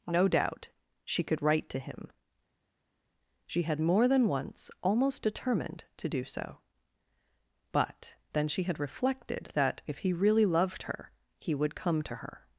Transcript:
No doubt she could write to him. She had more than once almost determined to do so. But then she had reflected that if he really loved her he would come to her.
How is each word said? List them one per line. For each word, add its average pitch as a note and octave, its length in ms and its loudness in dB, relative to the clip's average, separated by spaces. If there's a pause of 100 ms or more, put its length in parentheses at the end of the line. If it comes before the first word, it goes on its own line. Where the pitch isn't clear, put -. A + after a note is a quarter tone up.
No F3 200 4
doubt - 420 0 (360)
she - 180 -2
could - 180 0
write D3+ 280 2
to C#3 100 -4
him. - 320 -10 (1300)
She - 160 -2
had D3+ 180 -2
more F#3 280 4
than B3+ 200 4
once C#3 420 -4 (120)
almost B3 400 2
determined - 640 -2 (140)
to D#3+ 100 -4
do C3 160 -2
so. - 360 -8 (1120)
But - 440 -2 (160)
then D3+ 160 0
she F3+ 160 -2
had E3+ 160 -2
reflected - 760 -4
that C3+ 320 0
if - 140 -6
he F#3 140 0
really G#3 320 4
loved F3+ 380 0
her - 280 -8 (260)
he - 160 -2
would D3 200 0
come D#3+ 280 0
to A#2+ 140 -6
her. - 280 -14 (140)